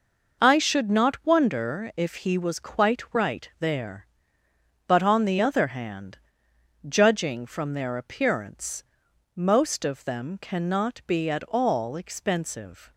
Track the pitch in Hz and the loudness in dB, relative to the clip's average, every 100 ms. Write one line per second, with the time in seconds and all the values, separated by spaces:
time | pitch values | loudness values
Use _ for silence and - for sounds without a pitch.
0 | _ _ _ _ 240 302 - 294 220 214 | _ _ _ _ 6 6 2 0 2 4
1 | 247 - - 330 254 127 117 156 117 - | 2 0 2 4 4 0 -4 -6 -8 -4
2 | 170 - 190 180 175 165 - - 208 240 | -4 -4 -2 0 -2 -6 -8 2 2 2
3 | - 233 180 110 - _ 160 143 110 98 | -4 -2 -2 -4 -12 _ -2 -2 -6 -12
4 | _ _ _ _ _ _ _ _ - 180 | _ _ _ _ _ _ _ _ 2 4
5 | 190 220 214 190 233 240 143 127 113 98 | 6 2 2 2 2 2 -2 -4 -10 -10
6 | 98 - _ _ _ _ _ _ 151 196 | -14 -18 _ _ _ _ _ _ -2 6
7 | 214 220 156 120 120 - 147 143 127 123 | 6 6 -4 -6 -8 -6 -4 -4 -4 -6
8 | - - 269 139 104 - - - _ _ | -8 -2 0 0 -6 -12 -12 -12 _ _
9 | _ _ _ - 180 220 302 - 151 135 | _ _ _ -4 2 4 2 -2 -6 -6
10 | - 120 131 196 - 180 175 190 220 - | -6 -6 -8 -10 -8 -4 -2 -2 -4 -8
11 | - 170 160 151 - 233 254 131 113 151 | -4 -2 -2 -4 -2 0 0 0 -2 -8
12 | - - - 175 160 - 98 87 - | -10 -6 -2 -2 -4 -10 -14 -18 -20